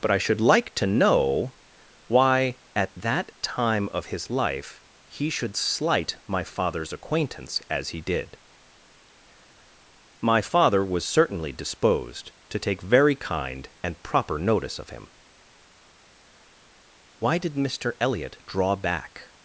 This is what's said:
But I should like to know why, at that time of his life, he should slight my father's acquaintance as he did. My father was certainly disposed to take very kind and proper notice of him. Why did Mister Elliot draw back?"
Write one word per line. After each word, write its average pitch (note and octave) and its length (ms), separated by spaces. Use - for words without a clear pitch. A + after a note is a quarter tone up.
But G#2+ 100
I G2+ 60
should G#2+ 240
like D#3+ 340
to G#2 120
know G2+ 640
why, C3 500
at G2 220
that A#2+ 340
time A2+ 520
of E2+ 140
his - 220
life, F2+ 520
he D3+ 220
should A2 260
slight D3 600
my F#2 160
father's E2 480
acquaintance - 800
as D2+ 200
he E2 120
did. E2 360
My A2+ 220
father G#2 440
was F2+ 200
certainly E2+ 480
disposed D2 800
to G#2+ 100
take G2 220
very C3 340
kind C2+ 540
and E2+ 200
proper - 340
notice F2 420
of - 100
him. - 200
Why C3 180
did F3 180
Mister C3 440
Elliot G2+ 460
draw F#2+ 280
back?" F2 560